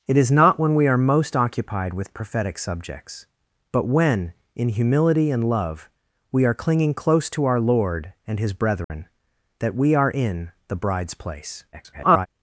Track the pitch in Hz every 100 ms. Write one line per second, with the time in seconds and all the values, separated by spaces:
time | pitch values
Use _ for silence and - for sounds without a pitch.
0 | - 135 123 147 165 - 156 151 143 127
1 | 131 147 156 135 120 - - 101 92 92
2 | - - 110 120 98 - - 87 85 69
3 | - - - _ _ _ _ 123 110 143
4 | 165 107 85 - _ - 120 107 120 139
5 | 165 160 156 123 117 113 85 80 - _
6 | _ _ _ 131 123 113 - 160 151 143
7 | - 160 - - 139 123 117 123 95 85
8 | 78 _ - 101 110 95 110 95 85 78
9 | - _ _ _ _ _ 113 117 143 151
10 | 139 135 120 85 85 _ _ 92 104 92
11 | 85 - - 73 - - _ - - -
12 | - - - _